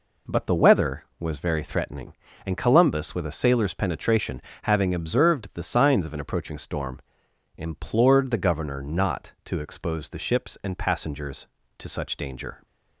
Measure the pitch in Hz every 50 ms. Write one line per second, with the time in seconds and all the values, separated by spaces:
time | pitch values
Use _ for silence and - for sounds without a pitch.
0 | _ _ _ _ _ - 110 - - - 90 85 110 185 214 117 82 69 65 -
1 | _ _ _ _ 85 82 76 71 - 87 80 78 76 - - 92 73 57 64 71
2 | 58 55 - _ _ - - - - 98 92 - - 120 127 165 180 147 85 78
3 | 78 - - 90 76 76 - - - 120 123 120 107 92 - - 110 92 82 -
4 | - - 113 110 - - 131 127 - - - - - - 104 101 98 90 90 87
5 | 82 80 92 123 156 175 165 127 101 - _ - 85 - - 123 131 147 139 104
6 | 80 76 73 76 71 - - 90 - - 76 73 - _ - 73 69 65 65 65
7 | _ _ _ _ _ _ _ _ _ _ _ - 82 82 78 _ - - - 110
8 | 120 131 135 135 135 127 120 95 90 92 85 76 78 73 69 69 69 71 80 90
9 | 95 95 67 - - - _ _ _ - 95 78 76 - - - - 87 82 80
10 | 71 - - 78 - - 120 123 _ - - - - 98 92 - - 95 87 -
11 | - 80 71 71 73 69 67 - - _ _ _ _ _ _ - - 85 - 87
12 | 78 - - - 73 67 65 60 69 58 - - _ _ _ _ _ _ _ _